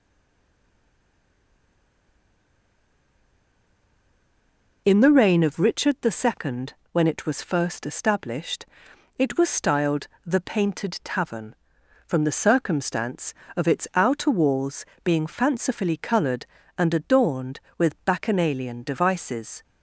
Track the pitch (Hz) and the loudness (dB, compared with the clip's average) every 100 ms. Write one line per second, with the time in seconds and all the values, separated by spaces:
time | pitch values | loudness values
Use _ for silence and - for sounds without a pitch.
0 | _ _ _ _ _ _ _ _ _ _ | _ _ _ _ _ _ _ _ _ _
1 | _ _ _ _ _ _ _ _ _ _ | _ _ _ _ _ _ _ _ _ _
2 | _ _ _ _ _ _ _ _ _ _ | _ _ _ _ _ _ _ _ _ _
3 | _ _ _ _ _ _ _ _ _ _ | _ _ _ _ _ _ _ _ _ _
4 | _ _ _ _ _ _ _ _ 202 196 | _ _ _ _ _ _ _ _ 2 6
5 | 277 285 208 170 160 - 202 - 294 269 | 6 6 6 4 2 2 0 2 -2 0
6 | - - 247 - 147 123 127 - _ 170 | -2 0 -2 -2 -8 -6 -8 -12 _ 0
7 | 160 151 - 143 - 180 175 - - - | 2 0 -6 -8 -4 -2 -2 -4 -10 -4
8 | 220 208 - 123 - - - - - - | -2 -2 -4 -8 -8 -10 -12 -20 -20 -20
9 | _ - 262 - 339 - - 143 147 147 | _ -2 -2 2 0 0 0 0 0 -2
10 | - _ 175 185 - 220 202 196 196 - | -6 _ -2 -2 -2 -2 -2 -2 -8 -8
11 | - - 165 113 110 - _ _ _ _ | -8 -6 -6 -8 -12 -18 _ _ _ _
12 | _ 160 151 - 202 254 - 151 - 120 | _ 0 0 2 2 2 2 -4 -2 -4
13 | 117 143 - - - - 165 - - 180 | -4 -8 -16 -18 -8 -2 0 0 0 2
14 | 208 285 - 208 151 135 135 - - _ | 2 2 0 2 2 2 -4 -8 -18 _
15 | - 165 156 - 254 247 - - 180 160 | 0 0 -2 -2 -2 0 -4 -4 -4 -4
16 | - 226 143 123 - _ _ - 170 170 | 0 0 2 -2 -8 _ _ -2 0 0
17 | - 262 208 131 127 135 _ _ 165 - | 2 2 2 -2 -8 -12 _ _ 0 0
18 | - 180 - 196 165 131 127 120 123 131 | -4 -2 0 0 0 -2 -6 -8 -8 0
19 | 180 185 - 117 110 - _ _ | 0 0 -6 -10 -10 -18 _ _